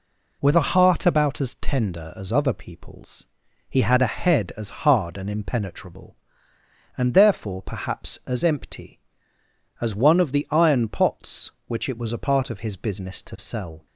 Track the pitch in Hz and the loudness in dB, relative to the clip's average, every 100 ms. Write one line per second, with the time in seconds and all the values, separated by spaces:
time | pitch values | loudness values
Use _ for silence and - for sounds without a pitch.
0 | _ _ _ _ 143 160 - 185 185 165 | _ _ _ _ 2 2 2 4 4 4
1 | 180 151 147 - 131 - - 135 107 85 | 2 2 0 -2 -4 4 6 6 0 -4
2 | 80 - 95 120 143 107 - 85 - - | -10 -10 0 2 2 -4 -10 -12 -14 -14
3 | - - - _ _ _ _ 135 120 127 | -14 -16 -16 _ _ _ _ 0 2 2
4 | 123 - 180 143 95 - 104 - 151 120 | 2 0 2 2 0 -8 -8 -2 2 2
5 | 85 90 98 104 101 117 98 - 90 87 | 0 -6 -6 -4 -2 -2 -4 -8 -14 -16
6 | 87 _ _ _ _ _ _ _ _ - | -18 _ _ _ _ _ _ _ _ -2
7 | 123 120 208 - 107 92 - 110 - 117 | 2 6 6 4 -6 -6 -6 -6 -6 -6
8 | - - - 127 165 147 - - 85 _ | -6 -8 -4 0 0 0 -6 -14 -14 _
9 | _ _ _ _ _ _ _ _ 117 104 | _ _ _ _ _ _ _ _ -4 4
10 | 139 175 156 143 - 156 165 131 113 - | 4 4 2 0 0 2 4 2 0 2
11 | 190 - - - - _ _ 117 - 117 | 0 0 -10 -10 -10 _ _ -4 -4 -4
12 | 117 113 - 135 123 110 113 98 113 92 | -4 -4 0 0 -2 -4 -6 -4 -4 -4
13 | 92 - - - - 113 90 78 _ | -4 -6 -8 -6 -4 -4 -6 -12 _